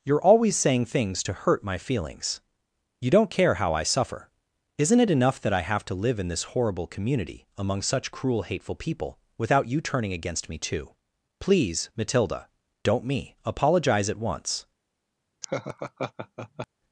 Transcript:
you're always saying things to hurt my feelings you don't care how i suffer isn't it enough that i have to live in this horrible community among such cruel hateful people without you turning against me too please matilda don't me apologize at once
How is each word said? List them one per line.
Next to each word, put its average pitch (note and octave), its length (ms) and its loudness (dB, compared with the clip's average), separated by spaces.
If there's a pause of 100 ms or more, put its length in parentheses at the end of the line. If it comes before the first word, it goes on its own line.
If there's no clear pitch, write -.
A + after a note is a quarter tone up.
you're C#3+ 180 2
always G#3+ 340 8
saying B2 300 4
things G2+ 380 -2
to G2+ 100 -4
hurt - 280 2
my F#2+ 160 -4
feelings D#2 600 -6 (640)
you B2 80 -2
don't G3+ 200 6
care D#3+ 260 2
how F2+ 180 0
i D#2+ 100 0
suffer - 460 -2 (480)
isn't G#3 240 4
it A3 80 4
enough C3 320 2
that G#2+ 100 0
i F#2 80 2
have G2+ 260 -2
to - 80 -6
live G#2 260 -2
in F2+ 100 -4
this E2+ 140 -4
horrible F#2+ 440 -2
community G2 600 -4 (100)
among G2 240 -2
such - 300 -4
cruel A#2 320 -2
hateful F#2 320 -8
people E2+ 420 -8 (200)
without B2+ 300 2
you C#3+ 140 -2
turning G#2+ 320 -4
against E2+ 340 -6
me D#2+ 100 -8
too - 340 -6 (480)
please C#3+ 580 0
matilda G#2 500 -2 (340)
don't A2+ 220 2
me C3 400 -6
apologize C3 640 2
at G#2 100 -4
once G2+ 480 -6 (2250)